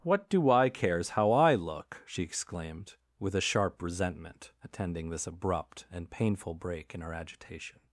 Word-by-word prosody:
"What 200 +3 +2
do 180 -9 +4
I 130 +1 +7
cares 85 -7 0
how 105 0 +3
I 155 +6 +8
look!" 85 - -5
she - - -4
exclaimed, 80 +2 -7 0.2
with 100 0 -4
a 95 - +2
sharp 100 -4 +1
resentment 90 +1 -6
attending 85 -4 -7
this 80 -1 -5
abrupt 90 -1 -5
and 90 -1 -11
painful 100 -6 -2
break 85 -2 -9
in 85 - -9
her 80 0 -9
agitation. 80 -1 -12
90 Hz, 165 wpm, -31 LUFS, 85-110 Hz, 0.2 s, I